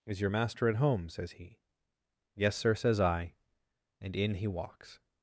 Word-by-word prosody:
"Is 105 -2 -7
your 100 - +2
master 115 +3 +1
at 110 - +1
home?" 120 - +2
says 85 +1 -9
he. 90 -1 -19 0.8
"Yes, 105 0 +2
sir," 110 -1 +3
says 115 -1 +2
I; 85 -2 +1 0.6
and 95 -1 -9
in 100 +2 0
he 105 +4 -4
walks. 90 -4 -8
105 Hz, 170 wpm, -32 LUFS, 90-110 Hz, 0.8 s, sir